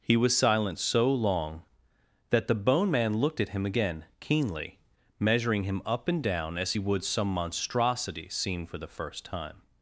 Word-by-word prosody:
He 115 - +4
was 125 +1 +4
silent 110 -7 +3
so 120 +3 +3
long 85 -9 -1 0.7
that 115 -2 +3
the 115 - +3
bone 130 - +3
man 115 -8 +2
looked 150 +5 0
at 105 -2 0
him 100 -1 -3
again 95 -6 -1
keenly, 150 -7 -2 0.4
measuring 110 -1 +2
him 95 0 -3
up 120 +2 -3
and 175 -3 0
down 85 -2 -2
as 90 +1 0
he 110 - 0
would 100 -2 -1
some 100 +1 0
monstrosity 95 +3 -1
seen 90 -3 -2
for 85 - -10
the - - -10
first - - -9
time. - - -9
105 Hz, 175 wpm, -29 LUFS, 95-120 Hz, 0.7 s, He